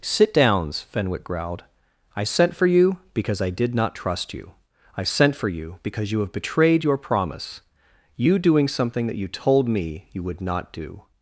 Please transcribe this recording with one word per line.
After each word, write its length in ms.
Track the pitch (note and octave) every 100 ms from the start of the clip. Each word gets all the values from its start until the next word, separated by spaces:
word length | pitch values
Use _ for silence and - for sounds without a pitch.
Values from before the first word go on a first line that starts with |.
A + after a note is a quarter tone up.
"Sit 320 | - - G#3+
downs," 480 | D#3 B2+ G2 D#2 -
Fenwick 420 | - A2+ F#2+ F2
growled. 400 | - F2 E2+ F2 _ _ _ _ _
"I 80 | -
sent 320 | G#2+ - F3
for 100 | -
you 340 | F3+ F3+ F#3 F#3 _
because 260 | - G#2 G2+
I 120 | F#2
did 240 | F2+ A#2+
not 180 | A#2 A2+
trust 400 | - F#2+ F2 -
you. 200 | - F2+ _ _ _ _ -
I 60 |
sent 320 | F#2 - D3
for 160 | C#3 A2
you 300 | E2 D#2+ F2+
because 280 | G#2+ - G#2
you 100 | G#2+
have 100 | G2
betrayed 540 | G#2+ - - D#3+ E3
your 140 | D#3+ C#3
promise. 640 | - G#2+ F2+ - - - _ _ _ _ _ -
You 220 | C3 F#3+
doing 300 | F3 D3+ C#3
something 400 | - A#2+ A#2+ A#2
that 80 | G#2+
you 120 | F#2+
told 400 | - - C3+ A#2+
me 400 | A2 E2 D#2 _
you 100 | G2
would 180 | F2+ E2+
not 320 | F#2 F2 -
do." 320 | - D2+ G2 _ _